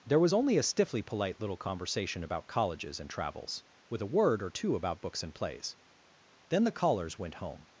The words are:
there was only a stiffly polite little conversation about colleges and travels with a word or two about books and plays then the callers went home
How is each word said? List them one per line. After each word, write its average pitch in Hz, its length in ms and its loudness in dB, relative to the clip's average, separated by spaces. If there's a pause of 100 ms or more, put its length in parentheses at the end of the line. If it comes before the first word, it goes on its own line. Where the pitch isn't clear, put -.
there 143 140 6
was 175 140 6
only 240 240 4
a 135 60 4
stiffly - 380 2
polite 101 380 -2
little 101 180 -4
conversation 92 640 -2
about 82 240 -4
colleges 87 520 -2
and 76 100 -10
travels - 540 -6 (240)
with 113 140 -6
a 104 60 -4
word 135 340 4
or 95 80 -6
two 170 260 0
about 87 240 -2
books - 220 -6
and 82 120 -8
plays - 440 -8 (720)
then 196 140 4
the 233 80 2
callers 101 480 2
went 85 160 -6
home - 320 -10 (120)